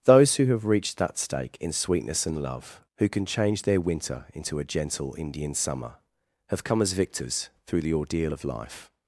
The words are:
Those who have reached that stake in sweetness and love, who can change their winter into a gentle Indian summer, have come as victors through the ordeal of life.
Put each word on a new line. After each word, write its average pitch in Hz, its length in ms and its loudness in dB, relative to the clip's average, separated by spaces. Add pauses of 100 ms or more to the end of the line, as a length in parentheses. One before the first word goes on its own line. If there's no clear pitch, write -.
Those 135 320 10
who 135 100 4
have 113 180 0
reached 107 320 2
that - 220 -2
stake - 400 -6
in 85 120 -4
sweetness 82 540 -2
and 80 160 -4
love, 64 400 -8 (160)
who 107 100 2
can 101 160 -2
change 104 380 0
their 101 180 2
winter 82 540 -4
into 78 240 -6
a 73 60 -4
gentle 73 520 -4
Indian 73 380 -6
summer, 64 440 -6 (520)
have - 140 -4
come 110 180 0
as 92 120 2
victors - 580 -4 (160)
through 87 140 0
the 80 120 -2
ordeal 78 400 -2
of 71 140 -8
life. 57 440 -10 (180)